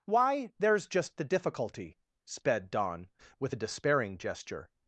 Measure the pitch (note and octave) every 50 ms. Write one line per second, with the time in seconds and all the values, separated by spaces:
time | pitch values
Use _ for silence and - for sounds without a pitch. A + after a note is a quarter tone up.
0 | _ - G#3 A#3 B3 C4+ C#4 D4 B3+ G#3+ _ _ F#3+ G#3+ G#3+ G#3 - - - F#3
1 | D#3+ - _ - D#3 B2+ F#3 F3+ - E3 - - A#2+ G2+ - - F#2 D#2+ - _
2 | _ _ _ _ _ - - - _ C#3+ A#2+ G#2 F#2+ F#2 - A2 G2+ F#2 E2+ E2+
3 | F2+ _ _ _ - - _ _ C3+ B2+ - A2 A2 G#2 - - - C#3+ D3 C#3
4 | A#2 G2 F#2+ F2 - G#2 E2+ - - - G2 D2+ - _ _ _ _